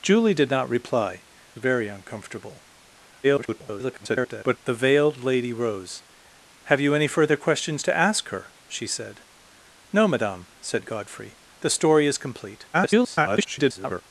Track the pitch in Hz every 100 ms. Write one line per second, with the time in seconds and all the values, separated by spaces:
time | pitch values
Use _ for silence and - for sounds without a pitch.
0 | - 214 226 156 135 131 127 117 - 123
1 | 101 92 - - - - 127 123 107 101
2 | - 110 - 107 110 143 _ _ _ -
3 | - - 135 139 123 110 - 101 127 -
4 | 107 113 127 110 123 120 - 117 131 143
5 | 151 135 127 131 120 117 117 101 90 -
6 | - - - - - _ - 139 143 147
7 | 151 - 151 147 - 147 - 147 - -
8 | 185 214 - 95 - - - - 113 -
9 | 107 104 - - - - - - _ 196
10 | 214 123 107 92 90 - - 113 92 110
11 | 101 - 104 - - - 156 - 156 156
12 | 147 135 139 117 101 107 - 160 190 220
13 | 247 - 127 104 - - 139 - 98 87
14 | _